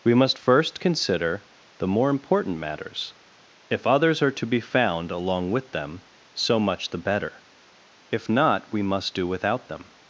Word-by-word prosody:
We 120 +1 +5
must 130 +1 +5
first 155 +6 +3
consider 165 - 0 0.3
the 95 - -3
more 110 +8 +3
important 140 - 0
matters; 75 -1 -7 0.6
if - - -2
others 160 +2 +4
are 140 -2 +4
to 120 - -5
be 120 0 0
found 100 -9 0
along 90 +1 -2
with 130 +1 -2
them, 75 +6 -7 0.3
so 115 - +2
much 95 -4 -1
the - - -5
better; - - -3 0.7
if - - -3
not - - +3
we 105 -2 -2
must 95 -1 -2
do 95 -2 -1
without 90 0 -2
them. - - -13
115 Hz, 165 wpm, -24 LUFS, 90-135 Hz, 0.7 s, We